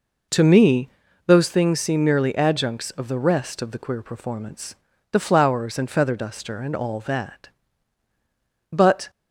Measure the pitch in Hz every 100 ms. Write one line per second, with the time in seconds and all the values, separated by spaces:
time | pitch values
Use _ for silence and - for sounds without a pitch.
0 | _ _ _ - 160 170 147 127 131 _
1 | _ _ - 175 165 180 170 160 - 156
2 | 151 143 135 - 151 151 131 117 - -
3 | 120 131 143 165 127 - 117 117 - 120
4 | - 117 123 113 110 - - - _ _
5 | _ 202 - 170 143 123 117 - 127 -
6 | 135 117 107 - - 104 139 151 120 110
7 | 107 135 98 - - _ _ _ _ _
8 | _ _ _ _ _ _ _ 165 190 -
9 | - _ _